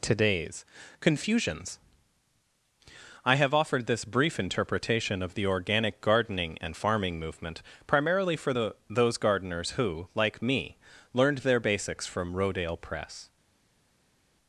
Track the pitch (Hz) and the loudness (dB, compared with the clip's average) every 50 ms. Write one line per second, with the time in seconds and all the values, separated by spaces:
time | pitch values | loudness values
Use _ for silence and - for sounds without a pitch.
0 | - - 120 104 107 107 98 85 78 76 - - - _ - - - - - _ | 0 0 2 4 4 4 4 0 -2 -6 -10 -14 -18 _ -20 -20 -20 -20 -18 _
1 | - 175 151 139 - - 220 233 - - 80 80 92 - - - _ _ _ _ | 2 2 2 2 0 0 0 2 0 -2 -6 -6 -10 -14 -14 -16 _ _ _ _
2 | _ _ _ _ _ _ _ _ _ _ _ _ _ _ _ _ _ - - - | _ _ _ _ _ _ _ _ _ _ _ _ _ _ _ _ _ -20 -20 -20
3 | - - - - _ 127 131 139 147 131 143 151 156 - - 131 117 120 120 107 | -20 -20 -20 -4 _ 2 4 6 4 4 4 2 2 2 0 -2 0 0 -2 -2
4 | - 107 101 123 143 165 - - 98 87 - - 98 - 101 92 - - 117 113 | -2 -2 0 2 2 2 0 -2 -4 -2 -2 -2 -2 0 -2 -4 0 0 0 0
5 | - - 104 92 92 87 - 110 101 98 95 92 90 - 104 110 113 104 - _ | 0 -2 -2 -2 -4 -4 -4 -2 0 0 0 0 0 0 0 2 2 0 -4 _
6 | - 107 107 117 110 - 101 90 87 80 80 - - 82 78 - - 104 110 107 | 2 4 4 4 2 0 -2 -4 -4 -4 -6 -8 -8 -8 -6 -2 0 0 2 2
7 | 95 90 85 82 80 80 76 - 85 82 80 - - - - - - - - 143 | 0 -2 -2 -4 -6 -8 -8 -8 -10 -10 -10 -12 -16 -20 -20 -20 -2 2 2 2
8 | 147 160 180 196 196 180 165 - - 147 131 123 113 98 - _ _ _ 104 123 | 2 2 0 0 0 -2 -2 -2 -2 -2 0 0 -2 -2 -4 _ _ _ 2 4
9 | 120 117 113 - - 107 101 95 95 92 87 85 85 - - - 127 98 80 80 | 4 4 2 2 2 2 2 2 0 -4 -6 -4 -6 -4 -2 -2 -2 -2 -2 -4
10 | 87 - _ 110 110 107 - - 113 120 139 107 73 - - _ _ - - - | -8 -6 _ 0 0 0 0 -2 -2 0 0 0 -2 -6 -14 _ _ -20 -20 -20
11 | - _ - 123 131 143 147 131 - 135 127 120 113 113 104 98 - - 80 - | -20 _ 2 4 4 4 2 0 2 2 2 4 4 2 0 0 -2 -6 -8 -8
12 | - - - 92 87 87 90 95 98 98 92 92 87 82 85 - - - 85 78 | -10 -8 -6 -6 -4 -4 -2 0 0 0 0 -2 -4 -4 -6 -8 -8 -10 -8 -8
13 | - - - - - _ _ _ _ _ _ _ _ _ _ _ _ _ _ _ | -8 -12 -14 -18 -18 _ _ _ _ _ _ _ _ _ _ _ _ _ _ _
14 | _ _ _ _ _ _ _ _ _ | _ _ _ _ _ _ _ _ _